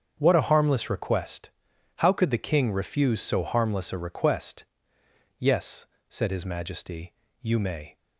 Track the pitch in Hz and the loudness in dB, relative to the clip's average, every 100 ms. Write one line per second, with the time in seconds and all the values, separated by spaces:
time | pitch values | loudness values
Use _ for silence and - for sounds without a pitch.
0 | _ _ 147 175 117 151 151 131 - 101 | _ _ 4 4 4 2 4 0 0 -4
1 | - 104 - - - _ _ _ _ - | 0 -2 0 -10 -12 _ _ _ _ 0
2 | 170 196 156 120 - 151 123 98 95 147 | 2 4 0 0 0 2 2 0 -2 0
3 | 139 110 - 101 85 120 113 98 - 92 | 2 2 0 -2 0 0 0 0 -2 -4
4 | 85 - 151 113 - - - _ _ _ | -8 0 0 0 -4 -8 -16 _ _ _
5 | _ _ _ _ 131 110 - - - _ | _ _ _ _ 2 2 -2 -10 -12 _
6 | _ - 104 92 87 87 85 87 - 82 | _ -4 -2 -2 -4 -6 -6 -8 -8 -10
7 | 85 _ _ _ 113 113 98 82 78 _ | -10 _ _ _ -2 0 0 -4 -10 _
8 | _ | _